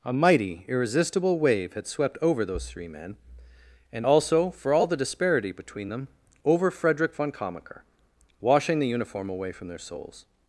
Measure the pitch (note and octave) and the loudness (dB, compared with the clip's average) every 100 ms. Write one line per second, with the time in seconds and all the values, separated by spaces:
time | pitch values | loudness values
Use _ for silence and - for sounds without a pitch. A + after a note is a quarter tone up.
0 | B2 B2+ F3 D#3 G2 E2+ F#2 B2+ A#2+ C3+ | -4 4 6 6 2 -8 -6 -4 0 0
1 | E3 F#3+ F#3 E3+ D3 G#2 F2+ G#2+ - - | 0 0 0 2 2 2 -2 -8 -10 -4
2 | C#3 - D#3+ C3+ F#2+ F2+ - F2 E2+ D2+ | -4 0 -2 0 -2 -4 -8 -12 -12 -12
3 | E2+ G#2 - - - - - _ _ A#2 | -14 -16 -20 -20 -20 -20 -20 _ _ -4
4 | B2+ D3+ D#3 D#3+ F3+ - C3+ D3+ E3+ D#3 | 4 4 6 2 2 -4 0 2 2 0
5 | B2+ - F3+ D3+ G2 - - G#2+ G2+ A#2 | -2 -2 0 2 0 -10 -12 -10 -8 -8
6 | C3+ _ _ _ D3 E3+ F#3 - E3 D3+ | -10 _ _ _ 2 4 2 2 0 2
7 | D#3+ - D3 - G2 E2+ - - _ _ | 0 0 -6 -4 -8 -8 -14 -20 _ _
8 | _ _ _ _ A2 C#3+ - D#3+ C3 A#2+ | _ _ _ _ 4 4 4 0 0 -2
9 | A2 G2+ G2 F#2 F#2+ F2+ F2+ E2+ - D#2 | -4 -6 -8 -6 -8 -8 -12 -12 -12 -12
10 | C#2+ - _ _ | -14 -18 _ _